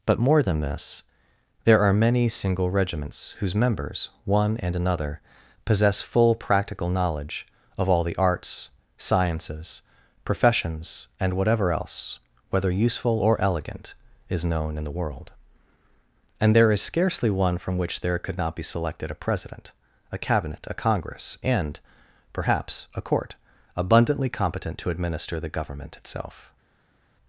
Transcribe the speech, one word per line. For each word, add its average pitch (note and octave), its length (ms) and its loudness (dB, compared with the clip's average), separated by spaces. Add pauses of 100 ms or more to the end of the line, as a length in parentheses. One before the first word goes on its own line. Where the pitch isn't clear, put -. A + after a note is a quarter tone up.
But F#2+ 140 2
more C#3+ 220 4
than D#2+ 200 2
this, - 420 -6 (600)
there A2 160 8
are G2 140 4
many A#2 340 4
single F#2 440 0
regiments E2+ 680 -2
whose F#2 160 -2
members, G2+ 560 0 (160)
one G#2 320 2
and F2 180 -2
another, F2 460 -2 (420)
possess G#2 380 4
full A#2 320 4
practical G2+ 560 0
knowledge E2 580 -2 (300)
of F#2 100 0
all F2 160 4
the E2+ 120 -2
arts, - 560 -2 (260)
sciences, E2 840 -2 (420)
professions - 840 0 (120)
and F#2 140 0
whatever F#2+ 380 2
else, - 480 -6 (320)
whether F#2+ 200 2
useful A2+ 480 0
or A2 220 2
elegant, - 540 -2 (340)
is E2+ 160 -2
known D#2+ 320 -2
in D2+ 60 -4
the D2 140 -6
world; D2+ 340 -6 (1080)
and G#2+ 160 4
there A2+ 160 8
is G#2 100 2
scarcely E3+ 480 0
one F#2 300 2
from F#2 180 -2
which F2+ 240 -2
there F2+ 160 0
could E2+ 200 -6
not E2 180 -2
be D#2+ 80 -6
selected D#2+ 480 -4
a D#2+ 40 -6
President, - 560 -4 (400)
a G2 60 -6
cabinet E2+ 500 -2
a - 60 -8
congress, - 680 -2
and, F#2+ 360 0 (540)
perhaps, - 640 -2
a G#2 80 -4
court, - 320 -4 (420)
abundantly A2+ 520 4
competent E2+ 500 -4
to - 100 -4
administer E2+ 500 -4
the D#2+ 100 -6
government D2 460 -8
itself... - 560 -10 (760)